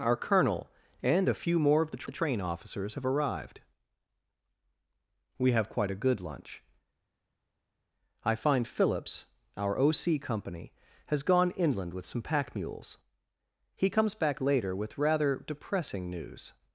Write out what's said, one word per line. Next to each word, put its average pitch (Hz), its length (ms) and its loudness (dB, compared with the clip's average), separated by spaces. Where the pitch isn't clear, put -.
Our 120 160 2
Colonel 131 540 2
and 165 260 4
a - 60 2
few 170 240 0
more 151 240 4
of 156 80 -4
the 135 160 -8
the - 120 -10
train 135 240 0
officers 92 540 -4
have 127 100 -6
arrived. 131 560 -2
We 127 120 4
have 113 180 2
quite 101 220 0
a 98 100 -6
good 123 200 0
lunch. - 420 -10
I 113 120 2
find 131 320 2
Phillips, - 580 0
our 101 220 -2
O 143 140 4
C. 156 260 0
Company, 87 560 -6
has 143 160 -2
gone 180 300 4
inland 98 420 0
with 92 100 -6
some - 180 -4
pack 147 320 -2
mules. 58 440 -6
He 190 160 0
comes 214 240 2
back 147 280 -2
later 123 340 2
with 104 220 -6
rather 147 480 0
depressing 147 640 -4
news. 85 420 -8